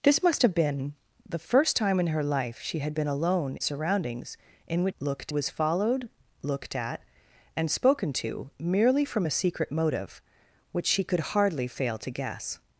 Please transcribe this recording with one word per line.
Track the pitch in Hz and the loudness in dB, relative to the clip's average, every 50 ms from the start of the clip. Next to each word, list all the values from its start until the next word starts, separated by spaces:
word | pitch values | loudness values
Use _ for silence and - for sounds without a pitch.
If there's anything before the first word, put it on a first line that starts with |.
| - | 6
This | 285 294 - - | 6 4 6 4
must | 349 302 - | 2 4 4
have | - 208 170 | 2 4 4
been | 170 160 143 139 139 131 143 147 _ _ _ _ _ _ - | 4 2 2 0 -2 -4 -6 -6 _ _ _ _ _ _ -8
the | - | -8
first | 160 - - - 262 311 - - | -8 -4 4 4 4 4 4 0
time | - 226 196 190 185 | 0 0 2 2 2
in | 175 | 2
her | 165 156 156 143 | 0 0 0 0
life | 147 143 139 123 117 117 - | 0 0 0 -2 -4 -6 -8
she | - - - 156 | -10 -6 -4 -4
had | 139 151 151 | -4 -2 -2
been | 156 147 | -2 0
alone | 147 139 139 160 175 185 180 147 131 139 143 | 0 0 0 0 0 0 0 0 -2 -4 -4
surroundings | - - 147 139 156 165 196 202 156 123 120 120 131 - - _ - - - _ _ | -4 -6 -4 -2 -2 0 0 0 0 -4 -6 -6 -10 -12 -16 _ -20 -20 -20 _ _
in | - 165 175 | -2 0 0
which | 180 190 - _ | 0 0 -2 _
looked | 139 143 139 - - | -2 -2 -2 -4 -6
was | - 147 147 139 - | -2 -2 -2 -2 -2
followed, | - - 156 156 165 185 208 226 254 262 254 226 _ _ _ _ _ _ - | -2 0 0 2 2 2 2 2 0 0 -2 -8 _ _ _ _ _ _ -4
looked | 143 139 135 - - - | -4 -4 -4 -4 -6 -4
at, | 127 117 117 151 - - _ _ - _ _ _ - _ _ _ | -4 -4 -4 -6 -8 -12 _ _ -20 _ _ _ -20 _ _ _
and | - 165 156 | -2 -2 0
spoken | - - - 254 285 277 185 151 131 | -2 4 4 4 4 4 0 -2 -2
to | - - 117 113 101 123 135 _ - | -2 -4 -4 -6 -6 -10 -12 _ -6
merely | 160 170 185 196 220 254 262 285 294 | -2 0 2 4 4 4 4 2 0
from | - - 220 180 | 0 0 0 0
a | 160 | 0
secret | - - - 180 - - 165 - | 0 0 0 -2 0 0 -4 -2
motive | 170 160 165 156 127 95 98 - - - _ _ _ _ _ _ _ _ _ _ - | 0 0 0 2 0 0 -4 -6 -12 -20 _ _ _ _ _ _ _ _ _ _ -4
which | 175 175 | -2 0
she | - - - 185 | 0 0 0 0
could | - 180 170 | 0 0 0
hardly | 147 - - 208 202 202 175 139 123 | 0 0 2 2 2 2 2 0 -4
fail | 123 - - 135 120 110 | -4 -2 -2 -2 -2 -2
to | 110 - 143 | -4 -6 -6
guess. | 123 - 135 117 95 104 - - - - _ _ _ | -6 -4 -4 -6 -6 -8 -8 -10 -12 -12 _ _ _